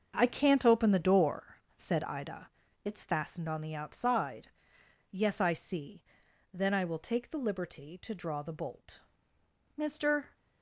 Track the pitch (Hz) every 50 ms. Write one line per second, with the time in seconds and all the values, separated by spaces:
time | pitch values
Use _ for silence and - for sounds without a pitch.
0 | _ _ - - 247 247 - - 285 285 277 269 - 240 233 226 233 214 196 180
1 | 156 185 190 196 165 139 - - - - - _ _ _ _ _ - - 180 156
2 | - - 143 139 147 160 - - 170 - _ _ _ _ _ _ _ 208 214 -
3 | - - 170 156 147 - - - 165 160 156 156 156 156 156 147 151 147 - -
4 | - 247 247 214 156 139 120 110 - - _ _ _ _ _ _ _ _ _ _
5 | _ _ - 185 214 208 196 - 202 175 165 - - - 196 160 143 - 208 -
6 | _ _ _ _ _ _ _ _ _ _ - 180 190 196 202 196 185 170 165 160
7 | - - 233 247 240 - - 302 254 220 190 185 180 - - - 143 147 170 185
8 | - - 220 175 - 165 151 147 143 165 160 151 170 127 - - _ - - -
9 | _ _ _ _ _ _ _ _ _ _ _ _ _ _ _ - 302 302 - -
10 | 294 294 302 294 262 - _ _ _ _ _ _